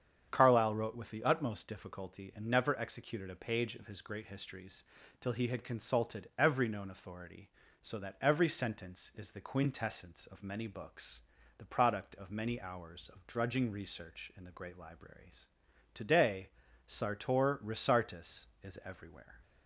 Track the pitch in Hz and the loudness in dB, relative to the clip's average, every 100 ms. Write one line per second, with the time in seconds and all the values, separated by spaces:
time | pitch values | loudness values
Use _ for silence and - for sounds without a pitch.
0 | _ _ _ - 131 120 110 107 110 117 | _ _ _ 8 10 10 6 0 -4 -6
1 | 113 110 123 160 135 104 - 101 - - | -10 -2 2 2 2 -4 -8 -10 -10 -10
2 | 92 - 98 104 110 123 127 131 117 - | -10 -10 -14 -8 4 4 4 -2 -4 -6
3 | - 107 95 90 - 117 120 - 107 98 | -8 -8 -8 -10 -2 0 0 -4 -10 -12
4 | - 107 110 98 - 95 95 - - - | -8 -8 -8 -12 -10 -12 -14 -16 -18 -20
5 | - _ 127 113 120 123 - 117 - 120 | -20 _ -4 0 0 -2 -4 -6 0 0
6 | 117 104 - - 151 131 117 107 98 92 | 0 -6 -10 4 4 6 0 0 -6 -10
7 | - 90 87 90 92 _ - _ - 107 | -12 -12 -12 -16 -20 _ -20 _ -8 -6
8 | 95 - 135 151 170 - 117 104 92 90 | -6 2 4 6 4 2 -2 -2 -10 -10
9 | - - 98 98 - 131 139 - 110 - | -12 -10 -12 -12 -2 0 0 0 -4 -4
10 | 87 - - 95 98 101 113 95 80 - | -10 -14 -14 -10 -8 -6 -6 -8 -12 -12
11 | - - - _ - - 104 - 123 101 | -12 -12 -18 _ -20 -20 -6 4 4 4
12 | - - 92 104 113 120 95 90 82 87 | -6 -14 -8 -4 -2 -4 -6 -10 -12 -14
13 | - - - 117 117 127 120 104 95 - | -16 -18 -6 0 2 2 0 0 -6 -8
14 | 82 - - - 90 85 90 90 82 85 | -10 -12 -14 -14 -16 -10 -12 -10 -14 -16
15 | - - 90 - - _ _ _ _ - | -18 -20 -20 -20 -20 _ _ _ _ -10
16 | 107 165 123 95 95 - - - - - | 6 8 8 4 -10 -20 -20 -20 -10 -2
17 | 107 104 - 131 135 143 107 107 - 120 | -2 0 2 4 4 2 -4 0 6 6
18 | 107 87 - - - _ 98 - 95 92 | 4 -8 -10 -12 -14 _ -14 -10 -12 -12
19 | 85 73 - - - _ | -14 -18 -20 -20 -20 _